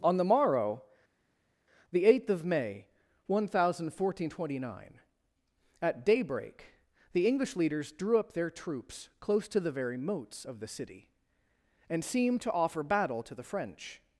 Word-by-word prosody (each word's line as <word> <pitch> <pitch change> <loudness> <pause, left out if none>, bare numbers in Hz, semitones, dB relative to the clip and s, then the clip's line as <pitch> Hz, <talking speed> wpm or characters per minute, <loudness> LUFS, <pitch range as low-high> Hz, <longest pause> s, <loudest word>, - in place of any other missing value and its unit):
On 175 - +5
the 180 - +3
morrow, 185 - +4 1.1
the 180 +2 +2
eighth 225 -1 +7
of 175 -4 0
May, 105 - -2 0.4
one 205 +1 +1
thousand 175 -4 +1
four 190 -1 0
hundred 165 -5 -5
twenty 140 -7 -5
nine, 110 - -16 0.8
at 120 - -1
daybreak, 355 - +1 0.4
the 180 -1 +3
English 260 -4 +1
leaders 150 -3 0
drew 195 +9 +2
up 220 0 -1
their 170 -1 -1
troops 160 -6 -9
close 210 0 0
to 210 - +2
the 170 -5 -2
very 125 -2 -4
moats 130 - -6
of 125 -5 -12
the 110 - -9
city, - - -11 0.8
and 165 0 -2
seemed 245 -1 +1
to 220 - -1
offer 165 -2 0
battle 165 - +1
to - - -15
the - - -12
French. - - -8
175 Hz, 160 wpm, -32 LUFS, 145-210 Hz, 1.1 s, eighth